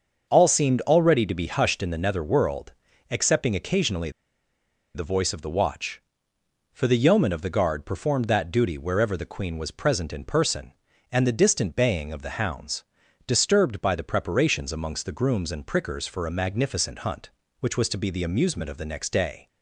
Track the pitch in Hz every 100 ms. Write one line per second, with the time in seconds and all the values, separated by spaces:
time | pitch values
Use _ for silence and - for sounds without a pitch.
0 | _ _ _ 143 175 - 143 123 - 165
1 | 165 139 101 85 82 - 120 - 92 82
2 | 95 92 76 139 90 69 - _ _ _
3 | _ 120 - 156 127 95 - 190 131 87
4 | 82 - _ _ _ _ _ _ _ 80
5 | 80 95 92 82 78 87 90 - - -
6 | _ _ _ _ _ _ _ - 127 123
7 | 139 214 123 82 90 101 87 78 - 95
8 | 151 135 113 104 85 117 110 73 76 92
9 | 113 90 85 - 92 80 78 - 151 107
10 | 80 71 69 151 156 - 64 _ _ _
11 | _ 123 127 110 208 - 92 95 123 87
12 | 73 76 71 - 104 65 - - _ _
13 | _ _ - 123 - 202 165 98 98 85
14 | - 101 - 92 151 - 69 80 80 78
15 | - 78 131 113 82 78 71 90 80 71
16 | - 95 82 87 92 101 139 90 - -
17 | 113 78 - _ _ _ 127 - 113 98
18 | 98 87 85 95 180 - 80 76 78 76
19 | - 101 82 - _ _